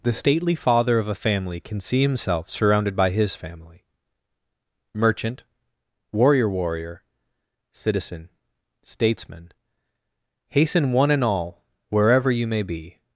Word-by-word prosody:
The 120 0 +1
stately 165 +8 +1
father 120 -4 +2
of 110 -2 -1
a 105 -3 -5
family 95 -5 -2
can 105 +3 -8
see 125 +7 0
himself 100 -12 -1
surrounded 105 -2 +1
by 95 -2 +2
his 105 0 0
family. 85 +2 -15 1.1
Merchant, 115 +2 0 0.7
warrior 125 +1 +4
warrior, 85 -2 -5 0.7
citizen, 85 0 -4 0.5
statesman 85 -7 -4 1.0
hasten 150 -1 +2
one 135 +4 +3
and 145 -3 +2
all, 85 -6 -2 0.3
wherever 125 +5 +4
you 120 -1 -1
may 110 -2 -1
be. 85 -1 -10
105 Hz, 120 wpm, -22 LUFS, 90-125 Hz, 1.1 s, warrior